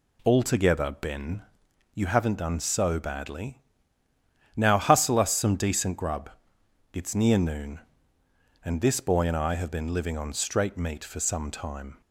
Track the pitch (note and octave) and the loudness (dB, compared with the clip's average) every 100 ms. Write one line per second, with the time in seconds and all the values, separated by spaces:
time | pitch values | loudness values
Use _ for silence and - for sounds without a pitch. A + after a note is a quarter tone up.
0 | _ _ - B2+ A#2+ A2+ F#2 D2+ C#2+ C#2 | _ _ 4 4 4 4 4 4 0 -4
1 | D#2 C#2+ C#2+ G2+ - _ _ _ _ - | -6 -6 -6 -8 -10 _ _ _ _ -4
2 | F2+ A#2+ A2 G2 E2 E2 - - F#2 E2 | 2 2 2 -2 -2 -2 -2 0 0 0
3 | D2 C#2 C#2+ D2 A#2 C3 _ _ _ _ | -4 -8 -8 -10 -10 -12 _ _ _ _
4 | _ _ _ _ _ - A2 G2+ - D3+ | _ _ _ _ _ 0 4 4 6 4
5 | - A#2 G#2 - A2 G2 G2+ F#2+ F#2+ F2 | 6 2 2 2 0 2 0 -2 -4 -4
6 | E2+ D2 - - _ _ _ _ _ F2+ | -4 -6 -8 -20 _ _ _ _ _ -10
7 | E2+ G#2 A2+ G#2+ E2+ D2 D2 D2 _ _ | -4 2 4 4 2 -2 -8 -12 _ _
8 | _ _ _ _ _ _ E2+ E2+ B2 C3 | _ _ _ _ _ _ -4 0 2 0
9 | - F2 E2+ E2 D#2 E2+ E2+ E2 D#2+ F2 | 2 2 2 0 -2 -2 -4 -4 -4 -4
10 | E2 D#2 D2 - - G#2+ G2+ - E2 D2 | -4 -6 -6 -6 -2 0 0 -2 -6 -6
11 | - F#2 - E2 D2 - D#2+ C#2 C#2 C#2 | -12 -6 -4 -4 -6 -8 -10 -10 -12 -18
12 | _ | _